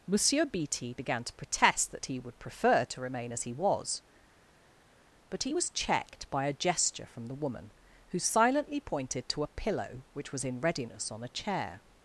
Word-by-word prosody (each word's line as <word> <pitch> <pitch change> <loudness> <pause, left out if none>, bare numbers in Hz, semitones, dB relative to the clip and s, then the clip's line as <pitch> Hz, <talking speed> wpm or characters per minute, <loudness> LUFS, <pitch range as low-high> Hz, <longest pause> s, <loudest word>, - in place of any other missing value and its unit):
Monsieur 245 - +6
Beatty 145 - -3
began 125 -3 -3
to - - -6
protest - - +4
that - - -7
he 130 -2 -5
would 120 -2 -15
prefer - - +3
to 130 - -8
remain 120 -2 -6
as 120 - -2
he 120 - -7
was; 190 +11 0 1.3
but - - -6
he 275 +4 0
was 350 +1 +2
checked - - -1
by 140 -1 0
a 145 - 0
gesture 180 +5 +2
from 115 -2 -12
the 135 - -8
woman, 125 -7 -6 0.4
who 180 - -2
silently 275 - +4
pointed 130 - -4
to 150 - 0
a - - -3
pillow 130 -3 -4
which 145 0 -10
was 135 - -2
in 125 -2 -4
readiness 125 -8 -2
on 110 +2 -10
a 120 - -8
chair. - - -4
135 Hz, 185 wpm, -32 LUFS, 125-180 Hz, 1.3 s, Monsieur